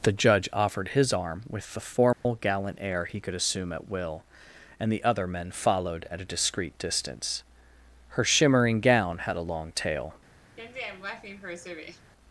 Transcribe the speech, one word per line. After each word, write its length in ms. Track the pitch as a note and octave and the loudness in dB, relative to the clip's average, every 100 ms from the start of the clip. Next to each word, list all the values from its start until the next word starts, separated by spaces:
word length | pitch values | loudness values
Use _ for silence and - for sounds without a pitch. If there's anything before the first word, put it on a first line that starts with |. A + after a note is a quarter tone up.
The 80 | - | 2
Judge 380 | G2+ A#2+ G2+ - | 4 6 6 2
offered 380 | G#2 G#2 - F#2 | 0 0 -2 0
his 240 | C3+ C3 | 2 2
arm 300 | G2 F2 E2+ A#2 | 2 -2 -8 -8
with 280 | G#2+ - | -10 -8
the 60 | - | -12
formal 580 | - - B2 A#2+ B2 A2+ | -4 4 6 6 0 0
gallant 380 | G2+ G2 G2 - | 0 0 -2 -6
air 240 | G2 F2+ | -4 -2
he 140 | F2 G#2 | -4 -6
could 160 | - | -6
assume 360 | F2+ - F#2+ F2+ | -2 -2 -2 -4
at 160 | D#2+ - | -6 -6
will 360 | F#2 F2 D#2+ - - - - - - | -4 -4 -8 -14 -20 -20 -20 -20 -4
and 120 | A2+ | 0
the 120 | A2 | 2
other 240 | A#2 G#2 F2+ | 2 2 -2
men 240 | F2+ F2 | -6 -8
followed 560 | - A#2+ F#2+ F2+ E2 - | 0 2 2 0 -6 -8
at 120 | F2+ | -10
a 40 | |
discreet 540 | F#2 E2+ - - E2 - | -8 -2 -2 -2 -6 -4
distance: 640 | F2+ - - A#1 - - - - - - - - - | -4 -4 -6 -8 -6 -8 -10 -20 -20 -20 -20 -20 -6
her 140 | - | 0
shimmering 580 | A2+ - D3+ B2+ A#2+ A2+ | 4 6 6 6 4 4
gown 380 | B2 A#2+ F2+ E2+ | 6 6 4 -4
had 180 | - F2 | -4 -4
a 80 | |
long 280 | E2+ E2 D#2+ | -4 -6 -4
tail. 420 | - - D2+ D2 - _ - - - A#3 B3+ A3 F#3+ G3 A#3 G#3 G3 F#3+ F3 F3+ D#3+ - - - _ - | -4 -2 -2 -4 -12 _ -20 -20 -18 -14 -10 -10 -10 -12 -12 -14 -14 -12 -12 -12 -12 -14 -18 -20 _ -20